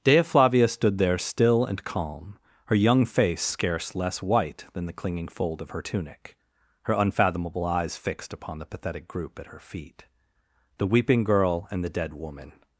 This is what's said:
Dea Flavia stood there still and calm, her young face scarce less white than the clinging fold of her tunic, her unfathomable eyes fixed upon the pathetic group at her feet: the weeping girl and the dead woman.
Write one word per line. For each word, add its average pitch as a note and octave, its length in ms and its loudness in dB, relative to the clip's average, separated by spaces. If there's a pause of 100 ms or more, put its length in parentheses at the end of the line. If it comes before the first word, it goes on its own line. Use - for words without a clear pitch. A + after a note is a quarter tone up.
Dea D3+ 200 6
Flavia B2+ 440 6
stood G#2 300 0
there F2+ 220 2
still A#2 480 2
and - 180 -6
calm, E2 540 -8 (280)
her - 80 2
young A#2 300 4
face G2 380 0
scarce - 520 -4
less F2+ 280 -4
white F2 500 -2
than F2 140 -6
the E2 80 -10
clinging F2 340 -6
fold D#2+ 320 -6
of - 100 -12
her E2 120 -8
tunic, - 560 -8 (460)
her A2 120 -2
unfathomable F2+ 680 0
eyes E2+ 320 -2
fixed - 360 -8
upon - 280 -12
the D#2 60 -10
pathetic E2+ 420 -10
group E2+ 320 -10
at D2 80 -16
her - 100 -18
feet: - 460 -14 (720)
the G#2 80 -2
weeping A#2 380 4
girl F#2+ 480 2
and F#2 100 -4
the F2 60 -2
dead D#2+ 240 -4
woman. D2 400 -12 (280)